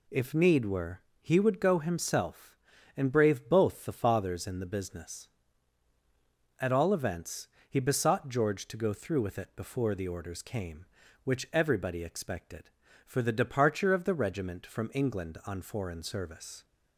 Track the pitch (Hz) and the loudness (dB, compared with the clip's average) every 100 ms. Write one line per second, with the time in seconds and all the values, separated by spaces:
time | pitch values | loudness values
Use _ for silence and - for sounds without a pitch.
0 | _ 131 127 156 180 147 107 95 85 92 | _ -4 -2 2 6 4 2 -2 -4 -8
1 | _ _ - 170 214 196 190 180 156 170 | _ _ 2 4 4 2 2 2 0 -4
2 | - 139 85 - - _ _ - - - | 0 0 0 -8 -20 _ _ -20 -14 -2
3 | 135 151 151 131 - 180 139 - - - | 2 6 6 4 4 6 6 0 -12 0
4 | 120 113 95 87 98 92 92 101 92 85 | 2 4 0 -4 -6 -6 -4 -6 -6 -12
5 | 80 - - _ _ _ _ _ _ _ | -14 -16 -18 _ _ _ _ _ _ _
6 | _ _ _ _ _ _ 131 131 170 196 | _ _ _ _ _ _ 2 4 4 2
7 | 123 85 82 - - _ _ 139 131 135 | 0 -2 -8 -12 -14 _ _ 0 0 2
8 | 156 190 139 123 107 98 - 113 110 101 | 2 2 0 0 0 0 -8 -4 -4 -4
9 | - 156 101 98 90 - 98 - 113 95 | -2 0 0 -6 -12 -12 -8 -2 -2 -2
10 | 92 87 85 85 - 120 90 78 90 _ | -4 -6 -8 -12 -8 -8 -8 -12 -20 _
11 | - _ - 131 - 160 156 107 92 87 | -20 _ -4 -4 0 0 2 0 0 -6
12 | 85 - - 95 _ 80 - _ _ - | -8 -10 -8 -8 _ -18 -18 _ _ -20
13 | _ 131 120 110 120 - 151 156 196 190 | _ -2 -2 0 0 4 4 4 0 2
14 | 180 170 101 98 92 90 - - 110 139 | 0 0 -2 -2 -6 -8 -10 -6 -4 0
15 | 139 98 82 80 - 95 - 107 92 85 | -2 -2 -8 -10 -8 -8 -6 -6 -6 -8
16 | - 104 85 80 - - _ _ _ | -8 -8 -8 -12 -16 -18 _ _ _